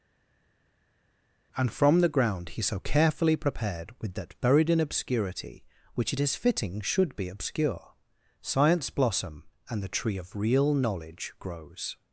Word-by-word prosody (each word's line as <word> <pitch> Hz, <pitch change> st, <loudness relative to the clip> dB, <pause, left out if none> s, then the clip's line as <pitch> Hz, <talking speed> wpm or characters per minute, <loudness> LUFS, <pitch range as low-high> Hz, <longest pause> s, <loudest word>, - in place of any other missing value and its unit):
And 130 Hz, -3 st, +1 dB
from 150 Hz, +5 st, +5 dB
the 175 Hz, -, +5 dB
ground 105 Hz, -, 0 dB
he 110 Hz, -, -7 dB
so 105 Hz, -2 st, 0 dB
carefully 160 Hz, -, +3 dB
prepared 110 Hz, -, -4 dB
with 100 Hz, -5 st, -6 dB
that 85 Hz, -3 st, -9 dB
buried 145 Hz, +6 st, +5 dB
in 165 Hz, -1 st, +4 dB
obscurity, 110 Hz, -, -2 dB, 0.3 s
which 115 Hz, -4 st, -1 dB
it 140 Hz, -, -1 dB
is 145 Hz, -1 st, +2 dB
fitting 105 Hz, -, 0 dB
should 185 Hz, -, +1 dB
be 95 Hz, -3 st, -5 dB
obscure, 105 Hz, -, -3 dB, 0.5 s
science 150 Hz, +2 st, +3 dB
blossom 95 Hz, -, -1 dB, 0.2 s
and 105 Hz, -4 st, -4 dB
the 95 Hz, -, -6 dB
tree 105 Hz, +1 st, -2 dB
of 90 Hz, +1 st, -11 dB
real 130 Hz, +8 st, +3 dB
knowledge 95 Hz, -, -3 dB
grows. 85 Hz, -5 st, -8 dB
115 Hz, 145 wpm, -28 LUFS, 95-145 Hz, 0.5 s, from